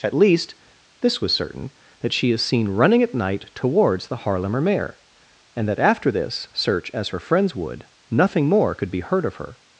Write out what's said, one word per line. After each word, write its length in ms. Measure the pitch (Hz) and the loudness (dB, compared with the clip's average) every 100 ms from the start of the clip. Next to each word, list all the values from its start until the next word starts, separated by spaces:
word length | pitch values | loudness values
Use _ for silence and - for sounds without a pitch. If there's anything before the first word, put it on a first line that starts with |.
At 120 | 104 | -2
least, 420 | 139 202 170 - - _ _ _ _ | 4 6 4 0 -16 _ _ _ _
this 200 | 247 - | -2 0
was 120 | 98 | -2
certain, 380 | - - 67 120 _ _ _ | -2 -4 -6 -12 _ _ _
that 120 | 120 | -4
she 180 | - 127 | 0 0
is 100 | 113 | 0
seen 260 | - 123 104 | 0 0 0
running 360 | 98 151 240 | 2 4 4
at 100 | 240 | 2
night 380 | 127 95 98 - | 0 -2 -4 -8
towards 540 | - 127 170 160 92 - | -4 0 2 2 0 -4
the 100 | 113 | -6
Haarlemer 440 | - 95 98 123 | -2 -2 -2 -2
Meer, 360 | 170 175 82 - _ _ _ _ _ - | 0 -2 -4 -10 _ _ _ _ _ -4
and 120 | 107 | -2
that 120 | 101 | 2
after 320 | 160 226 143 | 0 2 0
this, 360 | 101 76 - - | 0 -4 -8 -8
search 380 | - - 92 - | -4 0 -2 -2
as 160 | - 104 | -6 -6
her 120 | 90 | -8
friends 360 | - 175 196 - | 0 0 0 -2
would, 300 | 76 62 - _ _ | -8 -10 -16 _ _
nothing 380 | 113 190 170 143 | 2 2 2 2
more 260 | 208 113 | 4 2
could 180 | 85 92 | 0 -4
be 100 | 92 | -4
heard 260 | 87 185 135 | -2 -2 -2
of 100 | - | -6
her. 220 | 71 - _ | -14 -16 _